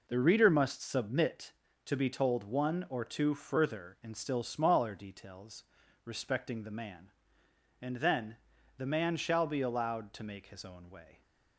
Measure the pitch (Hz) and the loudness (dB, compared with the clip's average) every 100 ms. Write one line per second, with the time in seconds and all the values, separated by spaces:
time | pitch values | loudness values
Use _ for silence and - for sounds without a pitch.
0 | _ 123 139 214 220 151 135 - - 135 | _ 4 4 8 8 8 4 0 -2 -2
1 | 104 139 143 - - _ _ _ - 131 | 0 2 2 0 -18 _ _ _ -4 0
2 | 131 - 131 120 104 127 147 175 180 127 | 0 2 0 0 -2 0 0 -2 -4 -6
3 | 113 - 151 147 - 139 151 110 87 98 | -6 0 0 0 -2 0 2 -2 -12 -14
4 | 113 110 - 127 113 - 160 165 113 98 | -12 -10 -4 -4 -4 0 4 4 2 -6
5 | 101 92 98 92 107 - _ _ _ _ | -12 -14 -16 -16 -16 -18 _ _ _ _
6 | - 113 - 127 - 113 107 107 110 87 | -10 -10 -2 -2 -2 -6 -6 -8 -10 -12
7 | 95 _ _ _ _ _ _ _ 127 123 | -20 _ _ _ _ _ _ _ -8 0
8 | 156 143 110 110 _ _ _ - 131 156 | 2 2 -2 -12 _ _ _ -8 -2 0
9 | 170 165 - 170 160 147 127 120 117 113 | 0 0 0 2 2 0 0 0 -2 -4
10 | 104 - 107 101 - 98 98 90 90 92 | -8 -12 -10 -10 -14 -16 -14 -16 -16 -18
11 | 78 76 _ _ _ | -20 -20 _ _ _